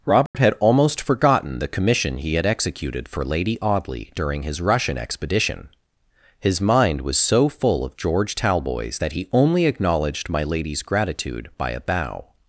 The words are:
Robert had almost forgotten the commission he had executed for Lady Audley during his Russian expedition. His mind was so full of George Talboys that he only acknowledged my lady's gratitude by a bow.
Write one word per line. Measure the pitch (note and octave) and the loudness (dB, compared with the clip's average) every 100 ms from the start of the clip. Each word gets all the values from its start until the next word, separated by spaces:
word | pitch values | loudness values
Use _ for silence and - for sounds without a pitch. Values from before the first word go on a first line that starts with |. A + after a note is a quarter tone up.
Robert | - G#2+ C#3+ - | 4 2 2 4
had | C3 - | 2 6
almost | G#2+ C3 D3+ - | 4 6 4 0
forgotten | - B2+ D3 C3 D2 C2 | -2 2 4 4 0 -6
the | D2 | -4
commission | - F#2+ A#2+ D2+ C2+ | 0 2 2 0 -4
he | D#2 | 0
had | D#2+ | 0
executed | F#2 A2 - - C#2 B1+ - | 0 0 -4 -4 -6 -6 -8
for | - | -6
Lady | C2+ D#2+ F#2 A#2 | -2 -2 -2 -2
Audley | G#2+ G2+ - B1 G#1+ | 0 0 -2 -10 -8
during | - D2 D2 | -4 -4 -2
his | D2+ D2 | -4 -2
Russian | F2 B2 - C2 | 0 0 0 -4
expedition. | A#1 - D2+ G2+ - G1+ - _ _ _ _ _ _ _ | -6 -8 -2 -2 -2 -6 -16 _ _ _ _ _ _ _
His | G2 F2+ | -2 0
mind | G2+ B2 G#2+ C#2+ | 2 4 4 0
was | C2+ - | -2 -2
so | - A2 D3 | 2 4 2
full | - B2+ D2+ | 2 0 0
of | B1+ - | -4 -4
George | E2+ E2+ G#2 | 0 0 -2
Talboys | - A2 F2+ C2 B1 A1+ - | -2 0 0 -2 -4 -6 -4
that | D#2 | -4
he | F2 F#2 | -4 0
only | B2 D3 F3 E3 | 2 4 4 0
acknowledged | B2 F#2 E2 D2+ D2 - | 0 0 2 0 -4 -4
my | D2+ | -2
lady's | D2+ E2 D#2 C#2+ | -2 -2 -4 -6
gratitude | - G2+ G2+ D2+ - A#1 A1+ - | -2 -2 -2 -4 -6 -8 -12 -6
by | B1+ | -6
a | A#1+ | -4
bow. | - F2+ C2+ G1+ - _ | -4 -4 -4 -10 -16 _